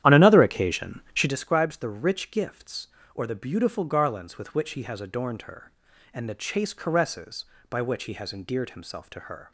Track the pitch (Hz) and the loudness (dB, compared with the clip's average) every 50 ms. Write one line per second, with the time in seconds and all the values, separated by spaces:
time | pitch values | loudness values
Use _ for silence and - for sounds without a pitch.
0 | - 139 143 147 175 214 214 185 120 98 - - 98 90 85 - 90 90 - - | 8 8 10 10 10 10 10 10 8 6 4 -2 -2 -2 -2 -4 -8 -12 -14 -16
1 | - - - - - 139 139 - - - 165 160 160 160 - - 131 113 101 104 | -18 -6 -2 -2 0 0 -2 -6 -4 -2 0 0 0 -2 -4 -8 -8 -8 -8 -2
2 | 123 180 196 - - _ - 214 190 - - _ - - - - - _ _ _ | -2 -2 -2 -2 -8 _ -4 -4 -4 -4 -8 _ -20 -16 -14 -16 -16 _ _ _
3 | - _ _ - 120 113 113 98 117 127 160 226 247 220 - 214 175 147 151 151 | -20 _ _ -8 -6 -6 -6 -8 -6 -4 -2 0 0 0 0 -2 -4 0 2 2
4 | 151 143 110 95 87 87 - - 101 - - 147 151 - - 135 113 - 117 98 | 2 2 0 -6 -12 -14 -14 -14 -14 -4 -4 -4 -4 -2 -8 -10 -8 -8 -8 -8
5 | 101 95 98 120 127 123 117 101 - - - - - - _ _ _ _ _ _ | -10 -6 -6 -4 -4 -4 -6 -8 -10 -14 -18 -18 -20 -20 _ _ _ _ _ _
6 | - _ - 127 117 113 104 - - - - 208 214 190 - - - 170 156 170 | -20 _ -12 -10 -8 -8 -8 -8 -10 -4 -4 -4 -4 -4 -6 -8 -6 0 2 2
7 | 160 - - 87 82 - - - - _ _ _ _ _ 113 120 123 123 120 - | 0 0 -4 -14 -14 -16 -16 -18 -18 _ _ _ _ _ -4 -4 -2 -2 -4 -4
8 | - - 101 - 104 92 104 98 92 - 123 131 123 - - 95 80 - - 82 | -6 -10 -10 -10 -10 -10 -10 -12 -8 -6 -4 -4 -4 -6 -10 -16 -16 -14 -14 -16
9 | - _ - - - - 90 - - - | -16 _ -16 -16 -12 -12 -14 -14 -14 -20